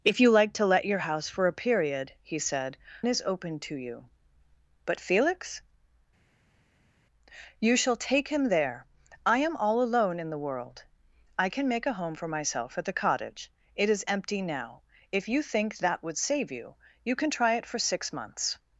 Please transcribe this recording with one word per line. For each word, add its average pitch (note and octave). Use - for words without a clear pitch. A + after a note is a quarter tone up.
"If G3+
you B3
like G#3+
to G#3+
let F#3
your G3
house D#3
for F#3
a F3
period," C#3+
he D#3
said, C3+
"is B3
open F3+
to -
you." A#2+
"But, -
Felix?" C#4
"You A#3
shall B3
take C#4
him C#4+
there. D3
I A3+
am D#4
all A3
alone A3+
in D#3+
the D3
world. B2+
I F#3
can C#4
make A#3
a C4+
home E3
for F3
myself D3+
at E3+
the -
cottage. B2+
It G3+
is G3+
empty G3
now. C3
If F#3+
you C#4
think G#3+
that F3
would D#3+
save C#4
you A#2+
you B3
can D4+
try A#3
it A#3
for -
six -
months." -